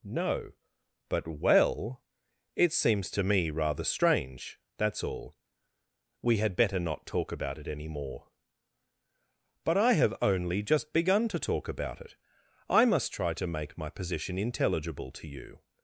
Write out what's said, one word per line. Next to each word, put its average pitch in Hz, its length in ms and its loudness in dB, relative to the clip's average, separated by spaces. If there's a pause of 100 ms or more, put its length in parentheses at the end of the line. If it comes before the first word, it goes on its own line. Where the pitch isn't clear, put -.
'No, 101 500 -2 (560)
but' 85 180 0
'Well?' 87 760 2 (520)
'It 170 180 2
seems 104 380 2
to 98 120 0
me 92 280 2
rather 76 320 0
strange, 87 760 0 (180)
that's 107 260 -2
all. 64 340 -6 (880)
We 120 140 4
had 101 200 0
better 101 240 2
not 82 260 -2
talk 87 280 -2
about 73 240 -4
it 76 100 -8
any 76 220 -6
more.' 69 400 -6 (1400)
'But 170 100 2
I 226 180 4
have 120 280 4
only 92 400 2
just 147 320 0
begun 190 340 2
to 156 120 -2
talk 82 280 -2
about 71 320 -6
it; - 160 -14 (540)
I 226 160 6
must 180 260 2
try 87 220 0
to 87 140 -2
make 78 300 -4
my 78 120 -4
position 87 480 -4
intelligible 85 760 -2
to - 160 -12
you. 62 320 -10 (240)